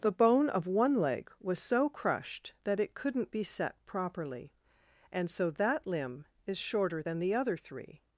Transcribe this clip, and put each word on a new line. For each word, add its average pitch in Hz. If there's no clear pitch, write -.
The 214
bone 240
of 175
one 220
leg 147
was 185
so 262
crushed -
that 202
it -
couldn't 262
be 220
set -
properly, 151
and 180
so 175
that 214
limb 143
is 196
shorter 170
than 165
the 185
other 247
three. -